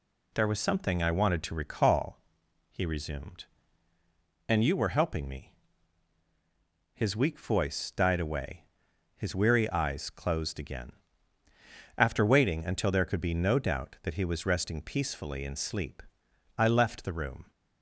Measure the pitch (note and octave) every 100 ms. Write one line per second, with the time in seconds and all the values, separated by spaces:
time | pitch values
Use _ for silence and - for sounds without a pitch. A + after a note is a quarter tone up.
0 | _ _ _ - G#2+ G#2+ - F#3+ - F2
1 | E2+ F2 G2+ F2 - D#2+ D2 - C3+ D#2
2 | - - _ _ _ _ _ - F2 D2+
3 | D2 C#2+ D2 F2+ - _ _ _ _ _
4 | _ _ _ _ - A2 A#2 F3+ G2 A#2+
5 | E3 E2 C2+ C2 - _ _ _ _ _
6 | _ _ _ _ _ _ _ _ _ _
7 | G#2 G#2 D3+ - - G#2 D2 - - -
8 | F#2 F2 D#2+ D2 C2 - _ _ _ _
9 | _ _ G2 F#2 A2 A#2+ A2 F2 D2+ C#2+
10 | - - - E2 D#2 - C#2+ C2 A#1+ _
11 | _ _ _ _ _ _ - - - -
12 | A#2 - G#2 C#3 A2+ D#2+ E2 F#2+ G#2 F#2
13 | F2+ F2+ E2+ E2 F2+ C3 A2 C#2 C#2 -
14 | - E2 F2 E2+ G2 F2+ - D#2+ - C#3
15 | C3+ - D#2 C#2 C#2 C#2 - G#2+ D2 -
16 | - _ _ _ _ - A2+ A#2 A2+ -
17 | - E2 C#2+ - - _ _ _